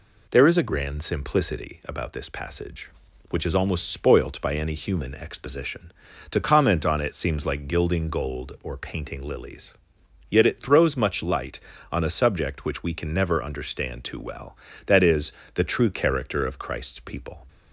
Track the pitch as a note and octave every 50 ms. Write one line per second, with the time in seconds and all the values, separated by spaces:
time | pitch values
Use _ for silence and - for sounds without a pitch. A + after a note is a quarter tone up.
0 | _ _ _ _ _ _ - A#2+ C3+ E3 E3+ F3 C#3 - - C#2+ C#2 C#2 C#2+ D#2
1 | - - E2+ C#2+ C#2 - - G2 - - C2 - - - - - - - - -
2 | A#1 - - - - - - - A1 - - - - - - - - - _ -
3 | _ _ _ - _ - - E2+ - E2+ E2+ F#2 F#2+ G2 F#2 E2+ - - - -
4 | - B2+ A#2+ E2+ C2 C#2 D2 - - C#2+ D2 D2+ D#2 D#2+ D#2 D2 - - F#2+ E2
5 | C#2+ C2 C2+ - - - - - - D2 C#2 C#2+ C#2+ - - - - E2 _ _
6 | - - - - - - - G#2 - - D3+ D3+ C#3+ A#2 F#2 D#2+ - F2 D2+ D2+
7 | D2 - - - - F2+ D#2+ D2 C#2+ D2 C#2+ C#2+ C#2+ C#2 E2 E2+ F2 E2+ F2 E2
8 | D#2+ D#2+ E2 D#2 C2+ C2 B1+ B1+ C2 C2+ - - - D#2+ C#2 C2+ - - - E2
9 | D2 - C#2 C2+ C2+ D2 C#2 A#1+ - - - - - - - _ _ _ _ _
10 | _ _ _ _ - _ F#2+ G#2+ A2 A2+ - - - B2+ C#3 D#3 E3+ D#3+ - C3
11 | A2 G2+ - - - F2 E2+ C2 B1+ C2 - - - - - - - - - D#2+
12 | E2 D#2 - - B2 A#2+ G2+ E2 D2 C#2 C2+ - - D2+ D2 - - F2 E2 -
13 | - D#2 E2 F#2 F#2+ E2+ E2+ D2+ A#1 D2+ C#2+ - - - - - C#2+ B1 A#1 A#1+
14 | A#1+ - - A1 G#1+ A1+ G#1 - - - - _ - - - - - - G2+ F#2+
15 | F2+ F2 D#2+ D2+ D2 - - - - - _ - F2 - - - B2 G#2 - -
16 | - C#2+ C2+ C2 C2 - - C#2+ C2+ B1+ C2 - - - B1+ A#1 B1+ - - -
17 | - - - C2 - - C2 C2 - - - - _ _